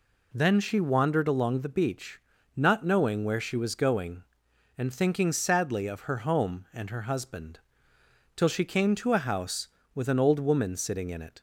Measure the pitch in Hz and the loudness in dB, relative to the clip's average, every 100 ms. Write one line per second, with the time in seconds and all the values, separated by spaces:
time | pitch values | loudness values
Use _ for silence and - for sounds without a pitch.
0 | _ _ _ 120 165 202 202 214 156 131 | _ _ _ 0 4 4 2 0 2 2
1 | 143 156 151 135 120 131 143 160 147 90 | 4 2 2 2 2 0 -2 0 0 -2
2 | - - _ _ _ - 156 220 170 196 | -14 -18 _ _ _ 0 2 2 2 2
3 | 127 107 107 113 - 123 117 - 135 113 | 2 0 -2 -2 -2 -4 -4 0 0 2
4 | 87 90 - _ _ _ _ - 127 127 | -2 -10 -18 _ _ _ _ -6 -6 0
5 | 185 180 180 151 - 180 160 110 101 101 | 0 2 0 0 2 2 2 -2 -2 -6
6 | - 123 120 165 98 90 - 117 101 117 | -6 -4 0 0 0 -4 -10 -10 -8 -8
7 | 107 135 123 87 80 85 _ _ _ _ | -6 -6 -6 -12 -12 -18 _ _ _ _
8 | _ _ _ - 165 - 180 190 196 202 | _ _ _ 0 0 2 -2 2 2 2
9 | 247 220 123 98 90 - - _ _ 139 | 2 0 0 -4 -4 -8 -10 _ _ -6
10 | 127 127 135 147 139 151 101 92 - 95 | 0 4 4 4 2 2 0 -4 -4 -4
11 | 90 85 80 - | -4 -8 -10 -16